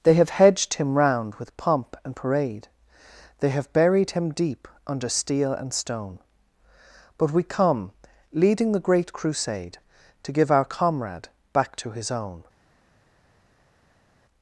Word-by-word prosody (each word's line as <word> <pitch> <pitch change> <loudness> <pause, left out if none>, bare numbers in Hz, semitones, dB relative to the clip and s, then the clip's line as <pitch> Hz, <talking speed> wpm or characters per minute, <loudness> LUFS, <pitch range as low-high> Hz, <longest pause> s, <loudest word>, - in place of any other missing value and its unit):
They 160 - +8
have 170 -1 +5
hedged 195 0 +6
him 140 -3 -1
round 120 -8 +2
with 120 +4 -14
pomp 150 -8 -1
and 130 -2 -11
parade, 130 -5 -3 0.7
They 140 - +1
have 140 -1 -4
buried 185 +4 +4
him 170 -3 -3
deep 150 -6 -4 0.2
under 135 -4 -5
steel 140 +3 0
and 130 -1 -8
stone 105 -7 -5 1.0
But 160 -2 +1
we 175 +3 +2
come 160 - 0 0.4
leading 210 +7 +3
the 195 -5 -1
great 180 -1 +2
Crusade 110 - -5 0.5
To 140 - -9
give 155 +1 +2
our 135 -2 +5
Comrade 130 - -3 0.2
back - - 0
to - - -8
his 115 +1 -7
own. 100 -8 -7
140 Hz, 135 wpm, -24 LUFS, 120-170 Hz, 1.0 s, They